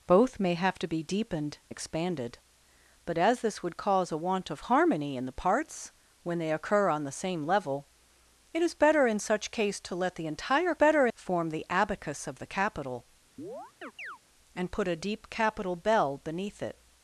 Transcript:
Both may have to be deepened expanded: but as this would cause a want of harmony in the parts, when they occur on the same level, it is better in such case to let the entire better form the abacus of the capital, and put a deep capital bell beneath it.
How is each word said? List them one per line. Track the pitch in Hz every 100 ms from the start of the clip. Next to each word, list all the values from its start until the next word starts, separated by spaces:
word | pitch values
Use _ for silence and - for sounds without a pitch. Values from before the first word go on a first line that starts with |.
| -
Both | 180 254 -
may | 190
have | 170 185 -
to | 175
be | 160
deepened | 151 196 226 165 147 - _
expanded: | - - 160 175 156 120 - _ _ _ _ _ _
but | - 165
as | 190 247
this | 226 -
would | 175 -
cause | - 190 175
a | 156
want | 175 185 -
of | 151 -
harmony | 262 339 175 143 131
in | 127
the |
parts, | - 180 226 311 - - _ _ _
when | 175 170
they | 160
occur | 156 - 208 190
on | 151
the | 143
same | - 185 175 147
level, | 202 170 139 - _ _ _ _ _ _
it | 330
is | 339 -
better | 294 311 247
in | 214
such | - 214 -
case | - 202 196
to | - 175
let | 185
the | - 160
entire | 156 - 269 359
better | 302 294 311 247
form | - - 175 165
the | 156 -
abacus | 180 208 196 - 143 -
of | 135
the | 131
capital, | - 202 180 135 123 _ _ _ - 339 554 932 _ 605 - 1077 1017 _ _ _
and | - 180
put | - 190
a | 160
deep | 190 220 -
capital | - 220 214 190
bell | 175 214 220 147 139
beneath | 160 165 202 -
it. | 110 - _ _